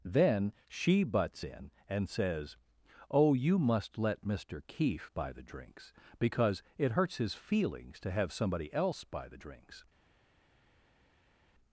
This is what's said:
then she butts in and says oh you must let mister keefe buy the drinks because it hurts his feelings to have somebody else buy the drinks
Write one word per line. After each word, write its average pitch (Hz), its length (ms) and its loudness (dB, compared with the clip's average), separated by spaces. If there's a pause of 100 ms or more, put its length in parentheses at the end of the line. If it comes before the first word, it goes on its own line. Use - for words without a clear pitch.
then 104 500 4 (160)
she 190 340 2
butts 98 420 0
in 67 280 -12 (180)
and 101 200 0
says 82 480 -4 (540)
oh 147 220 6
you 147 260 4
must 117 400 2
let 107 260 -2
mister 95 380 -4
keefe - 500 -4
buy 71 200 -6
the 65 100 -16
drinks - 500 -16 (260)
because 117 440 2 (140)
it 135 160 0
hurts 180 260 0
his 110 160 -2
feelings 76 680 -2
to 95 100 -4
have 92 200 0
somebody 87 440 -2
else 175 300 -2
buy 67 220 -8
the - 120 -18
drinks - 480 -16 (1900)